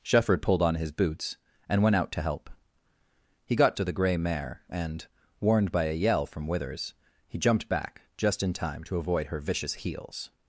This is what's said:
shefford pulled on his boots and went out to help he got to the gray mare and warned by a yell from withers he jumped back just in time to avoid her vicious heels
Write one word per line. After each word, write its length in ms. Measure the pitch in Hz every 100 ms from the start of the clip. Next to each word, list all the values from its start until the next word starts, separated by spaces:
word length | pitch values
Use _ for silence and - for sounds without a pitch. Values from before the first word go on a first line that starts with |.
shefford 400 | - 120 113 90
pulled 200 | - 90
on 140 | 85
his 160 | 82 80
boots 460 | 76 87 80 - - _ _ -
and 140 | 101
went 120 | 107
out 160 | 98 -
to 80 | -
help 280 | 80 73 - - _ _ _ _ _ _ _ _
he 100 | _
got 200 | 117 139
to 100 | -
the 80 | 90
gray 240 | 85 92 87
mare 460 | 85 80 67 - -
and 360 | 87 82 82 - _ _ _
warned 320 | 104 110 98
by 120 | 87
a 80 | 80
yell 340 | 80 104 92 71
from 200 | - 76
withers 480 | 85 67 69 - _ _ _ _
he 100 | 87
jumped 300 | 120 113 -
back 340 | 87 - - _ -
just 260 | 104 90
in 100 | 95
time 320 | 90 82 76
to 140 | 80 87
avoid 320 | 82 85 73
her 120 | 78
vicious 340 | 76 92 -
heels 560 | - 90 73 - - - _